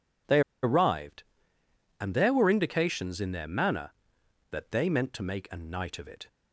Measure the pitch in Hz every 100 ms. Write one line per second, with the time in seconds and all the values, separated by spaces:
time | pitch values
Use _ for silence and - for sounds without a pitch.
0 | _ _ - 147 143 _ 123 143 175 78
1 | 73 - _ _ _ _ _ _ _ _
2 | 101 98 208 269 190 214 165 - 170 -
3 | 90 90 95 90 78 98 190 98 73 _
4 | _ _ _ _ _ 78 - 113 175 143
5 | 127 - 92 98 - 87 82 90 87 -
6 | - - - _ _